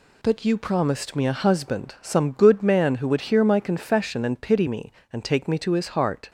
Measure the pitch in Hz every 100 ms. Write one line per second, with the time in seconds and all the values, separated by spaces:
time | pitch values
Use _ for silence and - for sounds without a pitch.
0 | _ _ - 220 220 226 - 185 151 139
1 | - 143 131 131 202 180 139 107 - -
2 | - 170 147 131 208 202 202 190 156 127
3 | 135 143 - 220 214 202 - 170 - 220
4 | - 120 120 123 - 214 160 110 - _
5 | _ 120 - 139 147 160 - 175 175 -
6 | 120 87 -